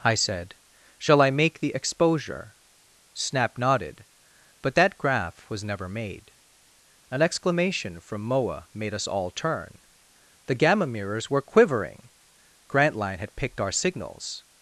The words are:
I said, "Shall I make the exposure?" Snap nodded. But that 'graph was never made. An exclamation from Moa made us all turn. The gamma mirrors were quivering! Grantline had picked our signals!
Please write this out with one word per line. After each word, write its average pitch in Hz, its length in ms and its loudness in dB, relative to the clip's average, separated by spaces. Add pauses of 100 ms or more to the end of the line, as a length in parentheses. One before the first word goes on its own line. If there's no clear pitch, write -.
I 113 120 4
said, 90 400 -4 (420)
"Shall 147 240 6
I 135 80 6
make 151 300 2
the - 160 -4
exposure?" 147 800 -2 (580)
Snap - 440 -2
nodded. 120 480 -2 (560)
But 139 140 -2
that 185 200 4
'graph 113 540 -2
was 107 140 -8
never 98 240 -6
made. 101 420 -10 (800)
An 131 100 -4
exclamation 175 800 0
from 104 220 -10
Moa 113 500 -2
made 104 220 -6
us - 140 -6
all 92 240 -4
turn. 143 480 -6 (680)
The 135 80 -2
gamma 170 320 4
mirrors 110 460 -6
were 139 100 2
quivering! 127 680 2 (580)
Grantline 107 500 0
had 101 160 -10
picked - 260 -6
our 98 120 -2
signals! - 720 -6 (180)